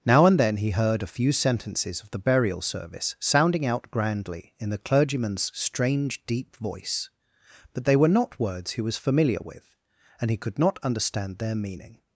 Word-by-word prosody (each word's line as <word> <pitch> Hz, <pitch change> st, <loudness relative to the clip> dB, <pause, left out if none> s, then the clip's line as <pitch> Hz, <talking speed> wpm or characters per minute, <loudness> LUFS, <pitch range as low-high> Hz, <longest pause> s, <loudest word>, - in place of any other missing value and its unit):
Now 135 Hz, +7 st, +8 dB
and 185 Hz, -1 st, +7 dB
then 110 Hz, -1 st, +3 dB
he 105 Hz, +1 st, -1 dB
heard 110 Hz, +2 st, +1 dB
a -, -, -6 dB
few 125 Hz, -, 0 dB
sentences 105 Hz, -, -1 dB
of 105 Hz, -, -23 dB
the 100 Hz, -, -7 dB
burial 105 Hz, -5 st, +2 dB
service -, -, -4 dB
sounding 155 Hz, +1 st, +3 dB
out 120 Hz, -1 st, -3 dB
grandly 105 Hz, -6 st, -4 dB
in 105 Hz, -, -6 dB
the 105 Hz, 0 st, -4 dB
clergyman's 120 Hz, -6 st, +1 dB
strange, 135 Hz, +1 st, -1 dB
deep 120 Hz, +2 st, -5 dB
voice; -, -, -5 dB, 0.6 s
but 125 Hz, -, -7 dB
they 140 Hz, -, +6 dB
were 150 Hz, +3 st, +6 dB
not 225 Hz, 0 st, +2 dB
words 90 Hz, -6 st, -3 dB
he 120 Hz, -, -4 dB
was 115 Hz, 0 st, -2 dB
familiar 135 Hz, -4 st, +2 dB
with, -, -, -18 dB, 0.4 s
and 115 Hz, -1 st, -1 dB
he 115 Hz, -, 0 dB
could 95 Hz, -, -8 dB
not 185 Hz, +6 st, +2 dB
understand 105 Hz, -6 st, -2 dB
their 110 Hz, 0 st, -4 dB
meaning. 110 Hz, +2 st, -8 dB
115 Hz, 185 wpm, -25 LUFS, 105-135 Hz, 0.6 s, Now